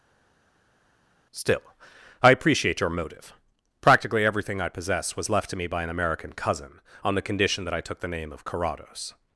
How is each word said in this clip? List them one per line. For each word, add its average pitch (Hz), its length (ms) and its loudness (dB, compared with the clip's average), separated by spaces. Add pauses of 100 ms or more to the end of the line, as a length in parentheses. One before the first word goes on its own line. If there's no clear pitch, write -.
(1300)
"Still, - 300 0 (640)
I 127 80 10
appreciate 123 500 2
your 92 80 0
motive." 82 440 -8 (480)
"Practically 117 440 6
everything 104 340 0
I 87 100 -2
possess 87 460 -4
was 90 140 -6
left 101 220 0
to - 40 -6
me 87 120 -4
by 85 160 -4
an 82 80 -4
American 85 420 -4
cousin, 76 480 -4 (220)
on 98 120 0
the 95 120 -2
condition 98 380 0
that 85 100 -4
I 82 60 -4
took - 180 -12
the 90 100 -6
name 80 220 -6
of 67 140 -16
Carrados. - 720 -6 (200)